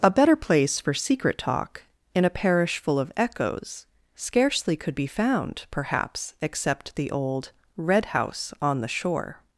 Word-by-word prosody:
A 195 - +10
better 285 - +7
place 145 - +3
for 150 - -1
secret 265 - +1
talk, - - -4 0.3
in 180 0 +5
a 180 - +4
parish 175 -3 +2
full 145 -3 0
of 135 - -3
echoes, 230 +2 -2 0.3
scarcely 250 - +2
could 150 - -6
be 140 0 -1
found, 215 - -1
perhaps, - - -3
except 155 -2 -2
the 145 -3 -3
old 135 -1 -3 0.2
"Red 185 +6 +3
House" - - -2
on 145 -2 +1
the 110 - -4
shore. 175 +7 -3
170 Hz, 155 wpm, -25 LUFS, 140-215 Hz, 0.3 s, A